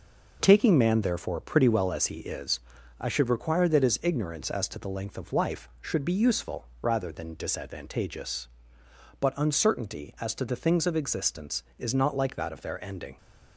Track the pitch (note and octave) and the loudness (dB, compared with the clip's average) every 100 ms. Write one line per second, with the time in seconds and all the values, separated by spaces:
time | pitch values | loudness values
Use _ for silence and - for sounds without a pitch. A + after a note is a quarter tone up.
0 | - - - - - G3+ A3+ D#3+ A2+ A2+ | -20 -20 -20 0 6 8 8 6 6 4
1 | F#2+ F2 - E2+ - D#3 C3 G#2+ F#2+ D#2 | 2 -2 -4 -6 0 4 6 4 0 -2
2 | - D#2+ - D2 C#2+ - - - - - | -4 -6 -8 -8 -6 -8 -8 -20 -20 -8
3 | A#2+ - B2 A#2+ - E3 F3+ D3+ C3 - | -4 0 2 0 0 0 4 4 4 2
4 | F3 D3+ E2+ E2 - G2+ - - G2 F#2+ | -2 0 -4 -6 -6 -4 -4 -6 -6 -6
5 | G2 - F2 C#3+ E3 D#2+ - - - D3+ | -6 -8 -4 -2 -2 -4 -10 -16 -4 -2
6 | C#3 F#3 A#3+ - - D#2 - - A#2 A2+ | 0 2 2 2 -4 -10 -10 -4 0 0
7 | F2+ D#2+ E2 D#2+ E2+ - D2 D#2+ C#2 - | -2 -8 -10 -6 -6 -6 -8 -12 -8 -4
8 | F#2 - C#2 - - - - - - - | -4 -6 -8 -10 -12 -20 -20 -20 -20 -20
9 | - - C3+ - D3+ C#3+ G#3+ - G#2+ D#2 | -20 -2 -2 2 0 4 2 2 -6 -8
10 | C#2+ - A2+ - A#2+ B2 E3 F3 F3 D#3+ | -12 -8 -6 -4 -4 0 2 2 2 -2
11 | C#3 G2+ - - D2+ - _ - A#2 C3 | -2 -4 -4 -6 -8 -10 _ -8 -2 0
12 | C#3 C3 C3+ - E2 D#2+ E2+ F2+ G2 F#2+ | 0 0 -4 -4 -6 -6 -8 -8 -8 -10
13 | C2 C2 - - - | -10 -14 -20 -20 -20